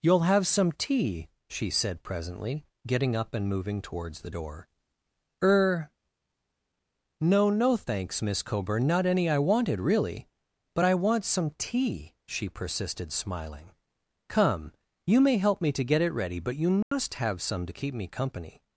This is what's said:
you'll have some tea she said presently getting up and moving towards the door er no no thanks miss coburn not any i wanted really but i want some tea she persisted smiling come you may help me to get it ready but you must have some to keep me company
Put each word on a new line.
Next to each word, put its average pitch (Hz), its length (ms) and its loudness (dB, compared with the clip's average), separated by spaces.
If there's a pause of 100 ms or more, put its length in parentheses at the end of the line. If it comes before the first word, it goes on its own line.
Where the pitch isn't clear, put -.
you'll 175 180 6
have 190 260 4
some 180 240 4
tea 120 580 -2 (180)
she - 220 -4
said 92 320 -2
presently 98 640 -6 (220)
getting 123 280 0
up 113 200 -4
and 101 120 -2
moving 98 360 -2
towards 85 380 -8
the 85 100 -10
door 80 400 -8 (760)
er 190 460 4 (1300)
no 202 300 4
no 233 260 2
thanks 98 460 -4
miss 104 200 -2
coburn 107 460 -2
not 175 180 2
any 180 220 2
i 147 120 2
wanted 160 420 0
really 127 480 0 (440)
but 170 120 2
i 185 100 4
want 202 300 0
some 160 340 -2
tea 170 560 -4 (140)
she - 200 -6
persisted 90 640 -6
smiling 80 600 -8 (560)
come 98 440 0 (320)
you 226 160 4
may 269 180 6
help 196 220 2
me 151 120 2
to 127 180 -2
get 151 120 4
it 170 100 0
ready 90 260 -2
but 123 180 -4
you 160 140 0
must 208 440 0
have 104 280 -2
some 90 240 -4
to 87 60 -8
keep 139 200 -6
me 110 140 -6
company 90 560 -6 (140)